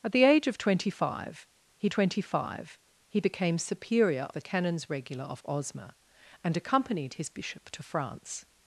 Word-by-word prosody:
At 225 - -2
the 255 +3 +7
age 290 +2 +9
of 260 - 0
twenty 200 0 +2
five 195 - -3 0.3
he 205 - +1
twenty 200 -1 +2
five - - -4 0.3
he 210 - +1
became 180 -4 +1
superior 200 - +2
the 155 - -7
Canons 170 -3 -1
Regular 135 -2 -6
of - - -10
Osma, 145 -1 -6 0.5
and 175 -1 +1
accompanied 220 - +1
his 160 -5 -6
Bishop - - -9
to - - -11
France. - - -6
180 Hz, 160 wpm, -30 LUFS, 150-215 Hz, 0.5 s, age